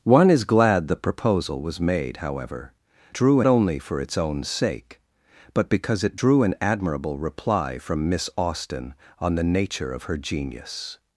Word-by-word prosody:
One 170 +11 +8
is 145 -10 +4
glad 110 -7 +5
the - - 0
proposal 65 - -1
was 85 +4 -7
made, 85 -7 -1
however, 65 -4 -8 0.4
drew 135 +1 +5
only 110 - +4
for 70 - -6
its - - -5
own 75 -3 -2
sake, - - -4 0.5
but - - +1
because - - 0
it - - -1
drew 130 +1 +5
an 95 - +1
admirable 90 -9 -2
reply 70 -4 -2
from 80 +3 -3
Miss 90 -1 -1
Austen 75 -7 -4 0.3
on 85 0 -1
the 85 - -1
nature 90 -6 -1
of 60 - -9
her - - -4
genius. 65 -4 -7
85 Hz, 160 wpm, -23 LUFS, 70-105 Hz, 0.5 s, One